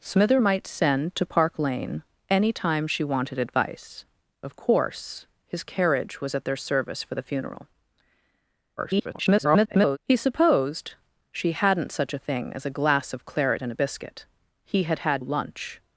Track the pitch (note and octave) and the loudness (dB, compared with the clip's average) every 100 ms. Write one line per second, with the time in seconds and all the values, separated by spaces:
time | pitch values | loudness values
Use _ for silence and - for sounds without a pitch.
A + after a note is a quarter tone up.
0 | - F#3+ G#3 C4 G#3+ F#3+ - - D#3 C3+ | 0 2 4 4 4 0 -4 0 2 2
1 | D#3 - F3 - D#3+ - D3 B2 - D#3+ | -2 -4 0 2 2 0 -2 -2 -4 -8
2 | - _ _ G3 G#3+ A3+ F3 D#3 D#3 - | -10 _ _ 2 2 0 0 0 -2 -2
3 | D3 C3+ B2 C3 B2 C3 - - - - | 0 0 -2 -2 0 0 -2 -6 -18 -20
4 | - _ _ _ C#3+ - - G3 - - | -20 _ _ _ -14 -4 2 4 2 -6
5 | - - - _ _ F3 - - F3 C3+ | -14 -16 -20 _ _ -10 -6 0 2 2
6 | - - C#3 C#3 - C3+ - C3+ - - | -2 -8 -4 -4 -4 -6 -2 -2 -2 -8
7 | - C3+ - C#3 C2+ - - _ _ _ | -6 -8 -4 -6 -6 -12 -16 _ _ _
8 | _ _ _ _ _ _ _ - - G3 | _ _ _ _ _ _ _ -8 -2 -2
9 | - - - G3+ C#3+ E3+ G#3+ F#3+ D3+ C#3 | -2 -4 2 4 6 4 4 4 2 0
10 | - B3+ C4 - E4 E3+ C3+ D#3+ - - | 2 2 2 2 4 4 2 -4 -14 -18
11 | _ _ _ - E3+ D#3 G3+ F#3 - - | _ _ _ -4 -4 2 2 2 -2 -4
12 | C#3+ C#3+ - B2+ B2 - C#3 C3+ D3+ C#3 | -4 -4 -4 -4 -4 -6 -6 0 2 2
13 | - B2+ - - C3+ A#2 B2+ A#2 C#3 - | 0 -12 -6 -2 0 0 -4 -2 -4 -4
14 | - - - _ _ _ _ G3 D#3+ D#3 | -12 -14 -20 _ _ _ _ -2 0 0
15 | D#3 C#3 C3 C#3+ - - - - _ | 0 -2 -2 -4 -4 -10 -14 -14 _